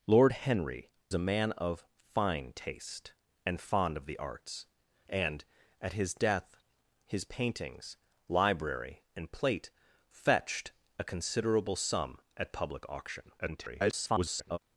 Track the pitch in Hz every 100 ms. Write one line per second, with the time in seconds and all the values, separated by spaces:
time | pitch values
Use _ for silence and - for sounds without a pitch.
0 | - 110 131 127 139 110 71 60 - _
1 | _ 87 90 104 110 - 87 82 - _
2 | _ 110 101 78 64 - - - - -
3 | - _ _ _ - 90 - 101 87 76
4 | 71 73 71 58 - - - _ _ _
5 | - 98 82 76 - _ _ _ 95 95
6 | 92 - 110 95 - - _ _ _ _
7 | _ 101 - - 120 - 71 - - -
8 | _ _ - 87 101 87 76 64 62 -
9 | _ - 82 - 139 95 - _ _ _
10 | _ - - 113 - - - _ _ -
11 | - 92 - 120 113 110 101 98 - 98
12 | 69 64 _ - 95 - 80 69 - 69
13 | - - - _ 82 80 - - 104 -
14 | - 107 87 - - 85 _